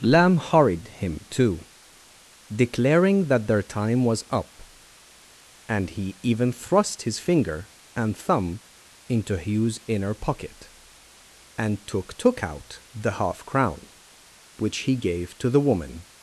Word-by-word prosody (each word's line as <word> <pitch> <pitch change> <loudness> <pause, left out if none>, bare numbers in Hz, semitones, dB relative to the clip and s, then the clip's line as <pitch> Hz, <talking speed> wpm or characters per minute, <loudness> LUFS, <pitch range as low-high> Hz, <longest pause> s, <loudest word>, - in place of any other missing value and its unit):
Lamb 175 +2 +7
hurried 145 - +4
him, 95 -7 -7
too, 115 - +2 0.9
declaring 155 - +4
that 125 -6 +3
their 105 -1 +3
time 110 +6 0
was 115 -3 +1
up; - - -4 1.0
and 100 -6 -1
he 95 +1 -7
even 125 +1 +1
thrust 205 +8 +1
his 115 -2 -3
finger 150 - 0 0.3
and 110 -3 -1
thumb 90 +2 -1 0.5
into 105 -5 -1
Hugh's 110 +5 -1
inner 105 -1 -1
pocket, 105 - -7 0.9
and 105 -2 -2
took 95 -3 -6
took 250 +1 +2
out 75 -5 -11 0.2
the - - -2
half - - -3
crown, - - -1 0.7
which 110 +5 -3
he 130 - +4
gave 90 -7 -4
to 125 - 0
the 145 - +5
woman. 90 - -1
110 Hz, 130 wpm, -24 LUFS, 100-130 Hz, 1.0 s, Lamb